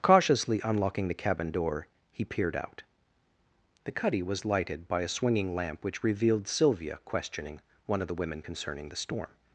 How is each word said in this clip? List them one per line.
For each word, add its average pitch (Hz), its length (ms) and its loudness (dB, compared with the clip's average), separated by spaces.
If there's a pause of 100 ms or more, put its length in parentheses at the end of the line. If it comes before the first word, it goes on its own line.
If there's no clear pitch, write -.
Cautiously 147 600 6
unlocking 101 460 0
the - 140 -4
cabin 85 280 0
door, 82 360 -2 (240)
he - 140 -4
peered 87 300 -2
out. - 260 -6 (1000)
The - 80 -6
cuddy 131 320 0
was 95 240 -4
lighted 87 420 0
by 90 140 0
a 87 80 -2
swinging 104 440 2
lamp 85 300 -4
which 95 200 -4
revealed 110 440 2
Sylvia 92 560 2
questioning 76 560 -6 (260)
one 101 140 2
of 90 80 -2
the 90 60 -4
women 80 280 -2
concerning 73 500 -8
the 73 80 -10
storm. - 340 -6 (240)